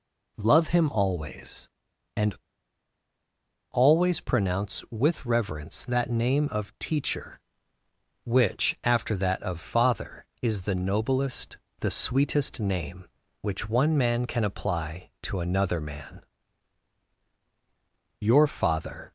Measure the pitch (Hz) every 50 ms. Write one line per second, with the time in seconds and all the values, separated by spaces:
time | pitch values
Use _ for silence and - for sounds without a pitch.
0 | _ _ _ _ _ _ _ - 101 110 131 165 165 - - 175 165 143 - 107
1 | 101 95 92 85 76 73 65 - - - - - - _ _ _ _ _ _ _
2 | _ _ _ 110 107 107 - - _ _ _ _ _ _ _ _ _ _ _ _
3 | _ _ _ _ _ _ _ _ _ _ _ _ _ _ - 123 127 143 160 165
4 | 180 180 175 - - - - 113 98 92 90 95 104 - - - - _ 120 107
5 | 123 160 175 - - 120 117 120 110 - 82 76 76 82 - - - - 120 123
6 | - - 120 117 117 123 135 147 151 - - 107 107 - _ _ - - 156 147
7 | - - - - - - - - _ _ _ _ _ _ _ _ _ _ _ _
8 | _ _ _ _ _ 120 117 127 117 92 - - - - - _ - 120 120 117
9 | - - 110 92 95 92 90 - - 101 87 82 - - - 117 120 127 117 -
10 | 85 - - - - _ _ _ - 117 107 98 90 104 95 92 90 95 98 107
11 | 113 131 131 131 139 135 - - - - - - _ _ _ _ - 101 - -
12 | - - 117 135 143 - - 147 139 - - - 104 98 95 90 - - - 90
13 | - - _ _ _ _ _ _ - 104 98 - - 107 110 123 139 156 160 143
14 | 127 120 120 120 123 - - 120 110 101 - - - 101 90 82 80 80 80 90
15 | - _ _ _ - - 101 90 85 90 90 95 98 92 90 80 76 76 73 73
16 | 71 - - - - _ _ _ _ _ _ _ _ _ _ _ _ _ _ _
17 | _ _ _ _ _ _ _ _ _ _ _ _ _ _ _ _ _ _ _ _
18 | _ _ _ _ 104 104 120 143 151 143 - - - 85 80 80 - - - -
19 | - -